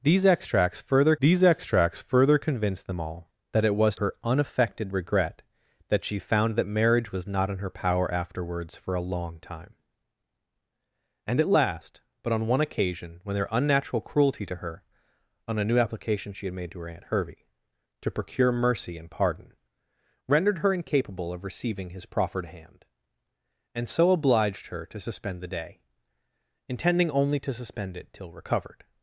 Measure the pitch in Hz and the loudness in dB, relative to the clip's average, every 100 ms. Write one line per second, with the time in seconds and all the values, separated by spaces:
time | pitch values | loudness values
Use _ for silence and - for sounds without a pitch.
0 | 139 190 190 175 - 101 90 - - 135 | 4 4 4 2 2 2 2 -2 0 4
1 | 147 156 143 180 180 160 - 98 85 - | 4 4 4 6 6 4 2 2 2 0
2 | - 127 135 147 - 123 104 95 - 90 | 0 4 6 4 2 -2 -2 -2 -6 -6
3 | 80 80 - _ _ 110 107 104 107 - | -6 -8 -14 _ _ 2 2 4 2 2
4 | 101 - 113 135 139 - 117 - 101 95 | -4 -2 0 0 0 0 0 -2 -4 -4
5 | 85 101 85 - _ _ _ _ _ 101 | 0 0 0 -6 _ _ _ _ _ -2
6 | - 101 - 107 113 110 98 104 113 120 | 0 -6 0 0 2 0 0 2 4 2
7 | 113 95 90 98 95 95 98 - 92 90 | 0 -6 -4 -2 -2 -2 -6 -4 0 0
8 | 92 87 85 - 87 85 85 - - 90 | 0 -2 -4 -8 -6 -6 -8 -10 -4 -4
9 | 90 87 85 82 - 82 87 _ _ _ | -2 -4 -6 -10 -14 -14 -14 _ _ _
10 | _ _ _ _ _ _ _ _ _ _ | _ _ _ _ _ _ _ _ _ _
11 | _ _ - 127 147 160 117 85 - _ | _ _ -2 0 4 4 2 -2 -12 _
12 | _ _ 117 110 110 127 151 - 95 87 | _ _ -2 0 2 0 0 0 -2 -2
13 | 87 87 101 101 - 113 147 139 - 117 | -10 -12 -4 -2 0 0 2 0 0 -6
14 | - 147 139 - 101 90 85 82 _ _ | -2 2 2 0 -8 -6 -8 -10 _ _
15 | _ _ _ _ - 107 104 120 113 107 | _ _ _ _ -4 -2 2 2 2 -2
16 | - 104 101 98 95 92 87 90 85 85 | -4 -4 -4 -8 -8 -6 -8 -8 -10 -12
17 | - 107 85 - _ _ _ _ _ _ | -2 -2 -2 -10 _ _ _ _ _ _
18 | - - - - 127 123 123 120 - 82 | -6 -4 -6 2 2 4 0 0 -6 -12
19 | 85 - 95 82 - _ _ _ _ _ | -14 0 0 0 -12 _ _ _ _ _
20 | _ _ - 147 196 180 196 185 - 143 | _ _ 0 2 2 0 0 -2 0 -2
21 | - 92 85 87 95 - 120 101 90 90 | -2 -6 -6 -6 -8 -6 -6 -4 -8 -12
22 | - - 92 95 85 85 - _ _ _ | -6 -2 -2 -2 -8 -14 -20 _ _ _
23 | _ _ _ _ _ _ _ 120 120 - | _ _ _ _ _ _ _ -8 -4 2
24 | 175 180 139 117 107 98 - 85 85 107 | 2 4 4 4 2 -4 -12 -12 -10 -10
25 | 117 - 101 90 87 87 80 - _ _ | -10 -8 -8 -8 -6 -8 -8 -16 _ _
26 | _ _ _ _ _ _ - 123 170 175 | _ _ _ _ _ _ -10 -2 0 2
27 | 175 135 143 143 - 117 120 - 95 95 | 2 2 0 0 -4 -8 -8 -8 -6 -8
28 | - - 90 87 - 110 - - _ _ | -14 -14 -14 -14 -2 -2 -2 -20 _ _